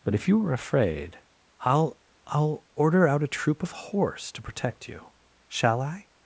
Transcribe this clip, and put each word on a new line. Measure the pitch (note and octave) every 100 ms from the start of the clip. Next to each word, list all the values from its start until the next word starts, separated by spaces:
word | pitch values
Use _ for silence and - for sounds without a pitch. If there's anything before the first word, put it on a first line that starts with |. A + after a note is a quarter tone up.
But | -
if | G#2+ -
you | G#3+
are | F#3+
afraid, | B2+ - C#3+ G2 D2+ D2 - _ _ _ _
I'll | B2 C#3+ D#3+ - _ _
I'll | - D3 D3+ D3+ _
order | - D#3 F3+ E3
out | D3
a | D3
troop | - - D3+
of | F3
horse | - - G3+ B2+ - -
to | -
protect | A2+ - B2 - -
you. | - - _ _ _ _
Shall | - A#2+ A#2
I?" | C#3 F#3 - _